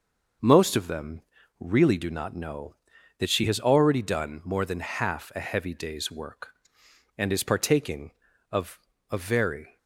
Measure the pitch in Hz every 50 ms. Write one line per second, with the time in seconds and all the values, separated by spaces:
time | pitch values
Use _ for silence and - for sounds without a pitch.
0 | _ _ _ _ _ _ _ _ - 113 139 180 190 - - 113 87 85 85 78
1 | 76 76 80 82 _ _ _ _ _ _ _ _ 85 85 95 131 170 147 101 82
2 | 90 85 82 78 76 95 - 87 85 80 73 71 71 76 _ _ _ _ _ -
3 | _ _ _ _ 95 - - - 107 107 104 104 - 123 135 151 147 151 143 127
4 | 104 92 95 78 76 73 73 78 85 90 95 98 98 90 92 90 87 - - -
5 | 120 101 85 76 - - - 95 - - - 101 - 90 85 - 82 80 78 76
6 | - - 82 78 78 73 - _ - - _ _ _ _ _ _ _ - - _
7 | _ _ _ - 101 98 98 95 - - - 101 - - 117 110 - - 80 71
8 | 71 76 _ _ _ _ _ _ _ _ - 101 85 - - _ _ _ _ _
9 | _ _ - 101 90 92 117 120 110 90 73 73 78 - _ _ _